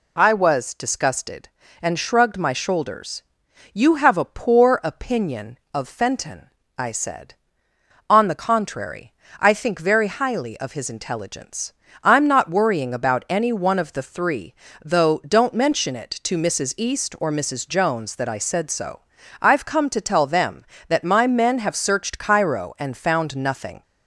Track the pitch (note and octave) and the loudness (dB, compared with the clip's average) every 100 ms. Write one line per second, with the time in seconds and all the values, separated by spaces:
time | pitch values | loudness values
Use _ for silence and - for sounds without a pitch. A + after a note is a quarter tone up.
0 | _ - G3+ A3 F3 C#3 - - - - | _ 4 4 6 4 2 -2 -10 -8 -2
1 | C#3 - - E2 - _ _ _ E3+ E3+ | -2 -2 -10 -14 -18 _ _ _ -4 -4
2 | - A#3 A#3+ G3 D#3 B2+ - F3+ A#2 D#2 | 0 2 2 0 -4 -2 -2 -4 -4 -10
3 | - - _ _ _ _ - G3 C#4+ D#4 | -12 -16 _ _ _ _ -14 2 2 6
4 | C#4 F3 C#3 - - A#3 B3 B3+ D#3+ - | 4 4 -4 -4 4 6 6 4 -2 -8
5 | - A#3+ F#3 A#2 G#2 B2 _ C#3+ C3 - | -4 -2 -2 -6 -10 -16 _ -8 -8 -2
6 | A#3+ C4 - F2 _ _ _ - B2 G#2+ | -2 -2 -6 -14 _ _ _ -8 -8 -6
7 | - D2+ C2+ - _ _ _ _ _ _ | -8 -10 -18 -20 _ _ _ _ _ _
8 | _ G#3+ G#3 D3+ - A3+ G3+ - G2 - | _ 4 4 -2 0 0 -2 -8 -10 -12
9 | - _ _ - G3+ G#3 B3 F3 E3 A3 | -18 _ _ 2 2 2 -4 -4 0 2
10 | G#3 - C4+ A#3 A#2+ G#2+ C3 D3 B2+ A2+ | 0 -4 -4 -4 -8 -10 -8 -8 -8 -10
11 | - A#2+ F#2+ - - - - _ _ - | -8 -8 -8 -14 -14 -10 -10 _ _ -2
12 | - B3+ D4 C4+ E3 F3 A3 F3+ B2+ A#2+ | 4 4 6 2 2 2 2 0 -2 -2
13 | C3+ B2+ - F#3+ A#3+ A3 F3+ F#3+ E3 C#3 | 0 0 0 -2 0 0 0 0 -2 -6
14 | - - F3 C3+ F2 _ - - D3+ F3 | -8 -4 -4 -4 -8 _ -20 -20 -2 2
15 | D#3+ D#3 C#3+ G#3+ B3 G#3+ C#4+ D4 - B2 | 4 2 2 2 2 2 0 0 -4 -6
16 | - - - F3 E3+ - C3 - A#3 C4+ | -10 -10 -4 -2 0 -2 -4 -4 -4 -4
17 | - - D#3 D3+ C#3+ B2+ - F3+ F3+ A#2+ | -6 -6 -4 -2 -4 -8 -4 0 0 -2
18 | A2 - B2+ B2+ - F3 D#3 - E2 - | -8 -6 -6 -4 -4 -4 -4 -8 -8 -12
19 | _ _ - - G3+ C4+ - D#4 D4 A3+ | _ _ -20 2 4 4 2 -2 0 -4
20 | - F#3 C#3 F3 C3 - _ - - E3 | 0 0 2 0 0 -6 _ -20 -2 -2
21 | F3 G3+ B3+ A#3+ A#3 B3+ G#3 - - G3 | 2 2 4 4 2 2 -2 -4 -2 -2
22 | - - - G#3 F#3 A2+ F2+ - C#3+ A#2+ | -2 -10 2 2 4 0 -6 -8 -8 -4
23 | E3+ E3 D#3 C3+ C3+ C3 - G#2 _ _ | 0 0 -2 -2 -4 -4 -10 -14 _ _